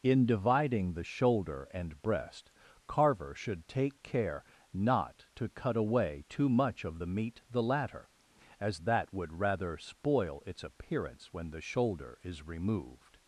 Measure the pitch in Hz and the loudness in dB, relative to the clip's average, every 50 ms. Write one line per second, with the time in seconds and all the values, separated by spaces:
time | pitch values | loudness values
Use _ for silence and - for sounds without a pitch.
0 | - 131 131 135 123 113 120 101 92 120 127 143 151 139 123 107 92 90 82 85 | 6 6 6 8 8 6 4 4 6 4 4 4 4 2 2 2 0 0 -2 -4
1 | 82 - - - 135 123 120 107 90 78 73 67 69 - - 92 87 82 76 73 | -6 -8 -2 4 4 6 6 4 2 -2 -6 -8 -8 -8 -6 -6 -6 -6 -8 -4
2 | - 110 104 76 - - - - _ - _ _ - - - - _ - - 143 | -2 0 0 0 -2 -6 -14 -20 _ -20 _ _ -20 -20 -20 -20 _ -4 2 4
3 | 151 151 131 90 73 69 71 - - 120 101 82 - - - 127 135 143 - _ | 4 4 4 2 -4 -10 -8 -8 -6 -6 -6 -6 -8 -6 -2 0 0 0 -2 _
4 | - - - 127 110 87 73 73 - - - - - _ - 92 101 117 127 107 | -12 -2 -2 0 0 0 -2 -6 -10 -14 -20 -20 -20 _ -4 0 2 4 4 4
5 | 73 60 - - - _ _ - 123 104 _ - - 131 113 117 110 104 117 123 | 2 -2 -10 -20 -20 _ _ -8 -8 -6 _ -4 -4 0 0 2 2 2 2 2
6 | 104 78 73 71 76 _ - - 143 139 120 120 139 123 104 - - 87 82 82 | 2 0 -2 -8 -12 _ -2 0 2 4 4 4 4 2 -2 -4 -8 -8 -6 -6
7 | 87 87 92 104 110 113 - - _ _ 117 123 117 117 131 147 135 110 - - | -6 -2 -2 -2 -2 -4 -6 -12 _ _ -2 -2 0 2 0 0 -2 -4 -6 -12
8 | - _ _ _ _ _ _ _ - - - _ 101 107 98 80 82 104 117 110 | -16 _ _ _ _ _ _ _ -20 -20 -10 _ -4 -2 -2 -2 0 2 2 2
9 | 82 - - 95 87 78 82 85 98 101 98 85 92 87 80 76 - - - _ | 2 -2 -4 -6 -6 -6 -2 0 0 0 2 0 -2 -6 -6 -8 -10 -18 -18 _
10 | - 147 147 127 98 82 71 71 - 95 90 - - - _ _ - - 170 135 | 0 2 2 2 2 0 -4 -8 -10 -12 -10 -10 -12 -14 _ _ -8 -6 -4 -4
11 | 90 67 67 - - - - 87 82 80 78 80 - - - 127 120 117 95 76 | -4 -6 -8 -14 -18 -12 -10 -8 -8 -8 -8 -10 -10 -4 0 0 0 0 0 -4
12 | 67 60 60 _ - 90 87 76 73 78 85 82 87 104 113 95 67 62 64 - | -8 -14 -14 _ -10 -10 -10 -10 -10 -10 -8 -2 0 0 0 0 -2 -6 -16 -18
13 | - - - _ _ | -20 -20 -20 _ _